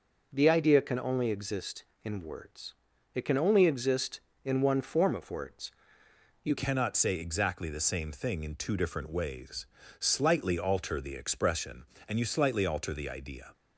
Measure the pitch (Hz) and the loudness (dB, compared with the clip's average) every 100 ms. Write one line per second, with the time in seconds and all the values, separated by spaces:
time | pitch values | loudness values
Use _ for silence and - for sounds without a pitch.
0 | _ _ _ 135 151 165 151 143 139 123 | _ _ _ 4 6 6 6 6 4 -4
1 | 123 131 120 104 101 98 - - _ _ | 0 0 0 -2 -4 -6 -6 -14 _ _
2 | 110 104 80 69 - - - _ _ _ | -8 -6 -6 -10 -12 -16 -16 _ _ _
3 | _ 131 - 135 175 214 180 131 127 131 | _ -6 0 2 4 6 6 4 0 0
4 | - - _ _ 135 135 139 135 - 160 | -2 -10 _ _ -2 2 4 2 2 2
5 | 185 98 - 82 69 - - _ _ _ | 4 2 -4 -8 -8 -12 -16 _ _ _
6 | _ _ _ _ - 139 - 135 117 - | _ _ _ _ -4 -2 0 0 0 0
7 | 107 87 85 82 98 - 82 76 - 90 | 0 0 -2 0 0 -2 -6 -2 -2 -2
8 | 78 - 127 85 76 76 - 101 87 78 | -6 -6 -4 -4 -6 -6 -4 -2 -2 -2
9 | 73 85 78 65 64 - - _ - - | -4 -2 -2 -6 -12 -14 -16 _ -20 -6
10 | - - 147 170 92 85 90 98 - 73 | -2 2 2 2 2 0 0 0 0 -6
11 | 67 67 - - 87 85 - 60 67 - | -4 -8 -6 0 0 0 -6 -12 -20 -20
12 | - 113 120 - 143 110 90 76 - 73 | -6 -2 -2 2 2 2 0 0 -4 -6
13 | 69 67 67 64 - _ _ | -6 -8 -10 -14 -16 _ _